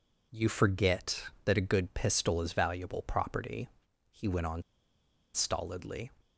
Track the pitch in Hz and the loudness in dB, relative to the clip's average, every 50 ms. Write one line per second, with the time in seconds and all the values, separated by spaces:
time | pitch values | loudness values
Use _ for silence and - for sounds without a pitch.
0 | _ _ _ _ _ _ - 110 113 110 - - 120 101 95 90 104 92 90 - | _ _ _ _ _ _ -2 0 2 2 4 6 4 4 6 4 4 4 4 2
1 | - - - - - - - - - 104 98 104 95 98 - 98 90 - _ - | -2 -8 -8 -8 -8 -14 -16 -4 2 2 2 2 4 2 2 2 2 0 _ -2
2 | - 104 - - - 107 85 85 85 87 - - 87 85 87 90 90 - - - | 0 0 0 2 0 0 0 0 -2 -2 0 0 0 0 0 -4 -8 -6 -6 -6
3 | - - - - - - - - - - - 110 123 - _ _ _ _ _ _ | -4 -2 0 0 0 0 -2 -4 -6 -4 -6 -8 -8 -10 _ _ _ _ _ _
4 | _ _ _ - - 104 87 87 82 80 80 85 - _ _ _ _ _ _ _ | _ _ _ -4 -2 0 0 0 0 -2 -4 -6 -8 _ _ _ _ _ _ _
5 | _ _ _ _ _ _ - - - - - - 87 87 90 90 - - - - | _ _ _ _ _ _ -4 -4 -2 -2 -2 -4 -4 -6 -8 -10 -8 -8 -8 -8
6 | 117 127 - _ _ _ _ | -8 -10 -14 _ _ _ _